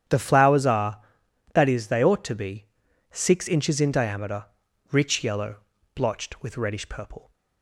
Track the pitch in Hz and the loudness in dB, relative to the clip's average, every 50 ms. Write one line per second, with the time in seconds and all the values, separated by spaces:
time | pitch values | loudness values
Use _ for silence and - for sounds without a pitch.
0 | _ _ - 127 - - 147 135 135 139 143 143 135 135 117 107 104 104 104 - | _ _ -2 0 2 4 6 6 8 6 6 4 4 2 2 2 0 -4 -6 -10
1 | _ _ _ _ _ _ _ _ _ _ _ 165 147 135 127 120 107 - 127 117 | _ _ _ _ _ _ _ _ _ _ _ 2 4 4 2 -2 -2 -2 0 2
2 | 127 175 202 196 - - 120 98 101 95 98 107 _ _ _ _ _ _ _ _ | 4 4 2 2 -4 -8 -8 -6 -6 -8 -10 -12 _ _ _ _ _ _ _ _
3 | _ _ - - - - 185 180 - - 190 151 - - 151 135 147 143 135 143 | _ _ -10 -4 2 2 2 2 2 -2 -2 -2 0 -2 0 0 0 0 0 -2
4 | 120 107 101 101 104 101 104 104 - _ _ _ _ _ _ _ _ _ - 139 | -2 -2 -4 -8 -8 -8 -8 -10 -10 _ _ _ _ _ _ _ _ _ 0 0
5 | 143 139 - - - 113 104 104 104 107 107 - _ _ _ _ _ _ _ - | 0 0 -4 -4 -2 -4 -4 -4 -6 -8 -10 -16 _ _ _ _ _ _ _ -4
6 | 127 113 101 - - - - - - 117 - 123 113 104 104 104 - _ - - | -2 -2 -2 -6 -12 -14 -14 -14 -14 -12 -8 -6 -6 -6 -6 -8 -10 _ -14 -14
7 | 101 _ - - _ _ _ _ _ _ _ _ | -14 _ -18 -20 _ _ _ _ _ _ _ _